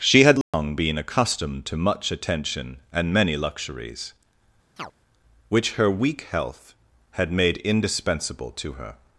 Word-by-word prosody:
She 130 +1 +10
had 145 -1 +8
long 80 - -2
been 80 -1 0
accustomed 70 -2 -1
to - - -5
much 90 +6 0
attention 65 -6 -4
and 85 0 -1
many 95 -7 +4
luxuries, 75 0 -7 1.4
which 115 +2 +2
her 110 -3 +3
weak 130 +10 0
health - - -5 0.4
had 90 -3 -1
made 90 -1 +3
indispensable 105 0 -1
to - - -7
her. - - -13
90 Hz, 130 wpm, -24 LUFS, 75-110 Hz, 1.4 s, She